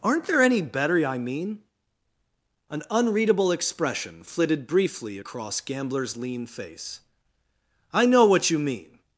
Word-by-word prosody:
Aren't 310 +3 0
there - - +3
any 250 -4 +5
better 155 +3 0
I 130 -2 -4
mean" 150 - -6 1.1
An 150 0 -8
unreadable 220 -4 +2
expression 160 - -3
flitted 155 - -2
briefly 150 - -2
across 105 0 -5
gambler's 135 -3 -5
lean 120 0 -8
face. 115 0 -12 0.9
"I 215 +7 +4
know 245 -1 +7
what 190 -3 +4
you 160 - +1
mean. 140 -5 -6
155 Hz, 130 wpm, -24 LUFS, 125-200 Hz, 1.1 s, know